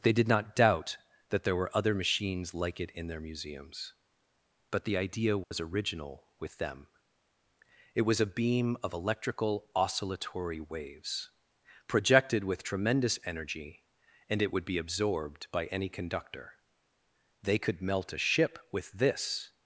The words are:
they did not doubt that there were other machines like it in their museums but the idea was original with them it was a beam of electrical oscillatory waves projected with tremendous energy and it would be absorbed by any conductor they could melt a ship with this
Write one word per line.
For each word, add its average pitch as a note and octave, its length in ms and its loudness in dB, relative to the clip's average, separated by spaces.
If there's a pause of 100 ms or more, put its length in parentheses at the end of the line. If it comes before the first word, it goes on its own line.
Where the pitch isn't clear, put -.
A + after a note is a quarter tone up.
they A2+ 120 6
did A2+ 140 4
not A2 280 2
doubt G#2 420 6 (320)
that G2+ 140 2
there F#2 120 2
were F2+ 180 0
other G#2+ 200 2
machines F#2 600 -2
like F2 260 -2
it F2 120 -4
in E2+ 160 -8
their D#2+ 140 -6
museums D#2 720 -12 (760)
but G2 140 -2
the G2+ 120 0
idea G#2 400 2
was - 220 -6
original E2 680 -4 (140)
with - 180 -8
them C#2 300 -6 (1040)
it A#2+ 80 2
was A2 180 4
a A2 60 6
beam A#2+ 580 0
of F2+ 100 -4
electrical G#2+ 840 -2
oscillatory F#2 840 -2
waves D2+ 680 -10 (580)
projected A#2 560 6
with F#2+ 200 -2
tremendous A2+ 600 0
energy D#2+ 600 -8 (440)
and G#2+ 120 0
it G2+ 100 2
would F2 140 0
be F#2 120 0
absorbed E2 760 -2
by E2+ 160 0
any F#2+ 220 -2
conductor E2+ 640 -6 (880)
they G#2 160 2
could F2+ 220 -2
melt F#2+ 320 -2
a - 40 -8
ship - 420 0 (120)
with - 200 -6
this - 600 -2 (140)